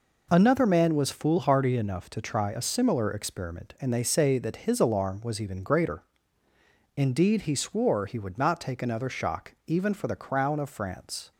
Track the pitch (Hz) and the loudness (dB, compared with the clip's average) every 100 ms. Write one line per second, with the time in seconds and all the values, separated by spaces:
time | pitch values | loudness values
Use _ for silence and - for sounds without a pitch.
0 | _ _ _ 175 220 262 240 170 165 151 | _ _ _ 6 6 6 4 4 4 2
1 | 139 - 151 170 - 135 131 123 104 90 | 0 0 0 2 4 2 2 0 -2 -4
2 | - - - 110 101 117 - - 247 151 | -6 -10 -4 -2 -2 -4 -4 0 2 2
3 | 104 107 - - 87 85 - - 135 120 | 0 -4 -8 -8 -8 -8 -14 -6 -2 0
4 | 120 - 143 131 110 - - 240 147 104 | 0 2 2 2 -2 -6 -4 2 2 2
5 | 95 98 117 107 104 92 95 147 165 80 | -2 -4 -6 -6 -6 -8 0 0 0 -6
6 | _ _ _ _ _ _ _ _ _ - | _ _ _ _ _ _ _ _ _ -2
7 | 135 123 190 220 - 139 - 208 240 113 | 0 4 2 2 -2 -4 -4 -2 0 0
8 | 98 117 98 92 147 170 - 123 120 113 | -2 -6 -8 -2 0 0 -6 -4 -4 -4
9 | 127 - 87 80 - _ - 165 202 202 | -4 -4 -4 -4 -10 _ -4 -2 -2 -4
10 | 123 98 - 135 139 151 135 - 95 90 | -4 -6 -2 0 0 -2 -6 -6 -8 -8
11 | - - - | -10 -14 -12